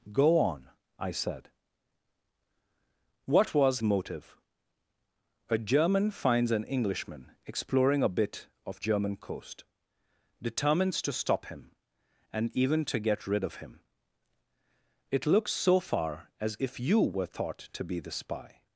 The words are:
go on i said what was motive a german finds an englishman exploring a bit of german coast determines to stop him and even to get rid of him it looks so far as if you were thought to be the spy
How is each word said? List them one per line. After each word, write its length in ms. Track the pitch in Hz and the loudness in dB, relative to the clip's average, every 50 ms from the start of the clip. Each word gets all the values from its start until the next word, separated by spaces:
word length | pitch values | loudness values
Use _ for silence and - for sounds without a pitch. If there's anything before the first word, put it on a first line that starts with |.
| _ 107 | _ -2
go 260 | 104 135 143 156 170 | 0 4 4 6 6
on 320 | 165 123 92 76 65 64 - _ _ _ _ _ | 4 2 2 0 -4 -12 -20 _ _ _ _ _
i 140 | - 98 92 | -4 -4 -4
said 380 | 85 - - - 76 67 - - _ _ _ _ _ _ _ _ _ _ _ _ _ _ _ _ _ _ _ _ _ _ _ _ _ _ _ _ _ _ _ _ _ _ _ | -2 -2 -4 -4 -6 -6 -12 -20 _ _ _ _ _ _ _ _ _ _ _ _ _ _ _ _ _ _ _ _ _ _ _ _ _ _ _ _ _ _ _ _ _ _ _
what 280 | - 139 185 214 - - | 4 4 4 4 4 4
was 280 | 147 139 135 131 120 | 4 4 4 4 2
motive 560 | 113 107 104 98 87 - 85 76 - - - _ _ _ _ _ _ _ _ _ _ _ _ _ _ _ _ _ _ _ _ _ _ - | 0 2 2 2 0 -4 -8 -10 -10 -14 -20 _ _ _ _ _ _ _ _ _ _ _ _ _ _ _ _ _ _ _ _ _ _ -2
a 80 | 113 | -2
german 540 | 113 110 98 127 147 160 180 196 196 202 214 | -2 0 2 2 2 4 4 2 2 2 0
finds 400 | - - - 135 120 120 120 113 | -4 0 2 2 4 4 2 2
an 120 | 117 107 107 | 0 0 0
englishman 680 | - 135 131 117 101 95 - - - 78 67 65 - - _ _ | -2 -2 0 0 0 0 -2 -6 -10 -12 -12 -14 -20 -20 _ _
exploring 580 | - - - - - 131 131 131 135 143 143 131 | -10 -10 -10 -6 0 2 2 4 4 4 2 2
a 60 | 104 | 0
bit 380 | 90 107 107 - - - - _ _ _ _ | 2 0 -2 -2 -2 -14 -16 _ _ _ _
of 160 | 98 95 - | -12 -12 -6
german 380 | - 110 107 101 101 101 101 | -2 0 0 2 0 -2 -4
coast 480 | - - - 90 - - - - - - _ _ _ _ _ _ _ _ _ _ _ _ _ _ _ | -6 -8 -10 -10 -10 -10 -14 -18 -18 -20 _ _ _ _ _ _ _ _ _ _ _ _ _ _ _
determines 580 | - 113 - - - 147 151 170 190 190 180 - | -8 -6 -4 0 0 2 2 2 2 0 -2 -4
to 100 | - 143 | -6 -6
stop 340 | 127 - - - 107 - - | -6 -4 0 0 0 0 -2
him 280 | - 82 73 64 - _ _ _ _ _ _ _ _ _ _ _ _ | -12 -14 -14 -14 -20 _ _ _ _ _ _ _ _ _ _ _ _
and 180 | - 107 113 113 - | -4 -2 -2 0 0
even 300 | 131 131 131 156 160 151 | 0 2 2 2 0 0
to 120 | - - 113 | -2 -4 -2
get 280 | 104 110 104 - - | 0 0 0 0 0
rid 180 | 98 101 104 92 | -2 0 0 0
of 120 | 90 - | -4 -6
him 240 | - 76 64 58 - _ _ _ _ _ _ _ _ _ _ _ _ _ _ _ _ _ _ _ _ _ _ _ _ _ _ | -10 -14 -16 -16 -20 _ _ _ _ _ _ _ _ _ _ _ _ _ _ _ _ _ _ _ _ _ _ _ _ _ _
it 140 | - 135 - | -4 -2 2
looks 280 | 151 170 220 214 - | 4 2 2 2 0
so 260 | - - - 185 180 185 | -6 0 2 4 4 4
far 520 | - - - 92 80 80 76 80 - _ _ _ | 2 0 -2 0 0 -2 -4 -8 -12 _ _ _
as 160 | 110 110 107 _ | -4 -4 -2 _
if 220 | 131 135 - - | -4 -4 -4 -6
you 200 | 123 139 202 226 | -2 2 2 2
were 260 | 170 107 85 95 92 | 2 2 0 -2 -4
thought 320 | - - - 95 82 78 - - - | -4 -4 -6 -6 -6 -6 -10 -14 -18
to 120 | - - 95 | -8 -8 -6
be 160 | 82 90 87 | -4 -4 -4
the 100 | 78 82 | -4 -6
spy 520 | - - - - - 71 - - - _ _ _ _ | -10 -10 -8 -8 -8 -10 -10 -16 -20 _ _ _ _